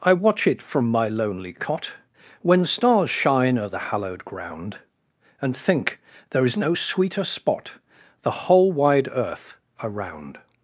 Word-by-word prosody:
I 185 - +7
watch 210 +3 +2
it - - +1
from 130 -7 -1
my 115 -1 +1
lonely 100 -5 -4
cot, - - -5 0.5
When 180 +1 +5
stars 225 -1 +3
shine 130 -3 +3
o'er 105 -1 -5
the - - -6
hallowed 95 -4 -5
ground, 85 +2 -10 0.6
And 130 -2 -2
think - - 0 0.3
there 130 - +2
is 125 -1 +1
no 160 - +1
sweeter 190 +2 -1
spot, - - -3 0.5
The - - -4
whole 185 +1 +7
wide 140 -3 +3
earth 125 -3 -5 0.3
around. 90 -10 -8
130 Hz, 145 wpm, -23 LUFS, -, 0.6 s, I